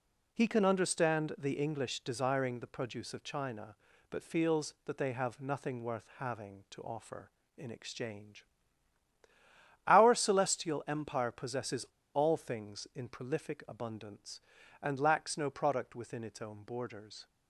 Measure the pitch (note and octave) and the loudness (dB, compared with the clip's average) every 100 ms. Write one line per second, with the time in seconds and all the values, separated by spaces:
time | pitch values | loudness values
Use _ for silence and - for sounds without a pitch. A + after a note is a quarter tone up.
0 | _ _ _ - A3+ A3+ F#3+ F#3+ F3 - | _ _ _ 2 4 6 6 4 2 4
1 | D#3+ D#3 D#3 - C#3 - D3 D3 B2 - | 4 4 0 -2 -2 0 -2 0 -4 -4
2 | - A#2 C3 C3+ C3 B2 A#2+ - B2 B2 | -6 -2 2 2 0 -4 -8 -8 -6 -6
3 | G2+ A#2+ - D3 C3+ A2 G#2+ - _ _ | -8 -10 -8 -6 -6 -8 -12 -18 _ _
4 | _ - - E3+ E3 D#3+ D3 - - C#3 | _ -8 -2 0 2 2 0 -10 -12 -2
5 | C#3 B2 B2 - C3+ C#3 D3 B2+ A#2 A2+ | -2 -2 -4 -4 -4 -4 -4 -6 -4 -6
6 | - - C3 A2 G2+ G2 - - - A2+ | -8 -8 -6 -6 -10 -16 -18 -12 -10 -10
7 | - - G2 _ _ - C3+ A2 - - | -10 -14 -14 _ _ -14 -12 -12 -12 -8
8 | A#2+ G#2 G#2 G#2+ _ _ _ _ _ _ | -8 -8 -14 -20 _ _ _ _ _ _
9 | _ _ _ _ _ - - _ - F3+ | _ _ _ _ _ -20 -20 _ 8 10
10 | A3+ A#3+ - F#3+ F#3+ - E3+ D3 - D3+ | 10 8 4 4 4 0 -2 -2 -2 -4
11 | D3 C#3 A#2+ - B2+ C3 - B2+ - _ | -2 -2 -2 -4 -4 -4 -2 -6 -6 _
12 | _ C#3+ D3+ D3+ - A#2 G#2 G2+ - - | _ 2 2 2 -2 -6 -6 -12 -12 -10
13 | A#2+ - B2+ D3+ - D3+ - G#2+ A#2 A2 | -10 -10 -4 -4 -4 -10 -10 -8 -8 -8
14 | G#2+ G2+ - - _ - - - D3 C3 | -10 -14 -16 -18 _ -20 -20 -6 -4 2
15 | D3+ D#3 - - C#3+ - D3+ C3 G#2+ B2 | 4 4 2 -4 -4 2 2 2 -4 -10
16 | A2+ B2 A2 - A2 G#2+ G#2 A#2+ A#2+ G#2 | -8 -8 -8 -10 -12 -12 -8 -6 -6 -10
17 | G#2+ - - _ | -16 -18 -18 _